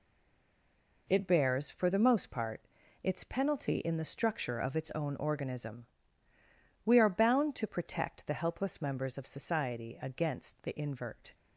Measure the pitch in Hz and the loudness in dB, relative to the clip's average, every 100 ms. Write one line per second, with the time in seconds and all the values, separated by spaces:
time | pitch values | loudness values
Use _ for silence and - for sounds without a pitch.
0 | _ _ _ _ _ _ _ _ _ _ | _ _ _ _ _ _ _ _ _ _
1 | _ 190 190 170 131 127 151 - 180 196 | _ 0 4 4 4 2 -2 0 2 4
2 | 240 226 - - 113 - _ _ _ _ | 4 4 0 -4 -4 -6 _ _ _ _
3 | - - - - 277 294 - 151 - 165 | -2 -2 -4 0 0 0 0 0 0 -2
4 | 156 - 226 220 - 117 135 151 - 156 | -2 0 -2 -2 -6 -2 -2 -2 -2 -4
5 | 147 143 151 147 135 127 113 113 120 _ | -4 -2 -2 -2 -2 -4 -6 -8 -16 _
6 | _ _ _ _ _ _ _ _ - 240 | _ _ _ _ _ _ _ _ 4 6
7 | 214 180 226 262 302 - 214 - - - | 6 4 4 4 2 0 -2 -4 -2 -2
8 | 147 - - 139 165 - 196 - 143 135 | -4 -6 -6 -2 -2 -2 -4 -2 -4 -2
9 | 131 131 127 139 - 165 131 117 117 113 | -4 -6 -6 -4 -2 0 -2 -4 -8 -8
10 | 135 - 165 120 - - - - 147 135 | -8 -2 -2 -2 -8 -8 -8 -4 -4 -4
11 | 120 - - _ _ | -8 -8 -16 _ _